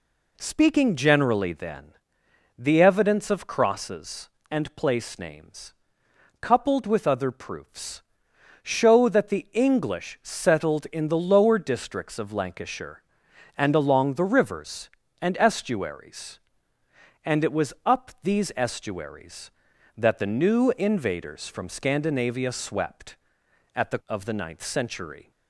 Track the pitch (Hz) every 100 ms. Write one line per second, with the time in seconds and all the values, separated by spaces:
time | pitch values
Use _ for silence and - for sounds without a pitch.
0 | _ _ _ _ - - 311 311 262 143
1 | 147 147 135 107 92 82 85 69 73 _
2 | _ _ _ _ _ - 127 160 190 190
3 | 202 208 - 190 - - 110 98 - 87
4 | - - - _ _ 151 147 - 151 120
5 | - - 85 76 80 - - _ _ _
6 | _ _ _ _ - 247 285 277 208 214
7 | 151 127 131 - - 82 - - - -
8 | _ _ _ _ _ _ - - 226 233
9 | 240 208 202 202 - 220 269 262 127 87
10 | - - - - - 156 160 151 - 160
11 | 156 165 175 196 220 226 151 120 - 98
12 | - - 101 104 92 - 82 - 73 78
13 | _ _ _ _ - - 143 156 139 131
14 | 139 135 185 262 - 80 76 - - _
15 | _ _ 175 180 214 - - 110 82 73
16 | - - - - _ _ _ _ _ _
17 | - _ 160 151 151 156 143 - - 254
18 | - - - 202 196 - 123 - - 90
19 | 73 73 85 - - _ _ _ _ -
20 | 113 - 101 113 180 233 254 - 202 208
21 | 113 87 76 73 - - 92 - 135 143
22 | 156 139 120 120 127 - - 101 85 _
23 | - - _ _ _ _ _ 120 117 123
24 | _ 107 101 107 82 80 - 147 120 -
25 | 82 71 _ _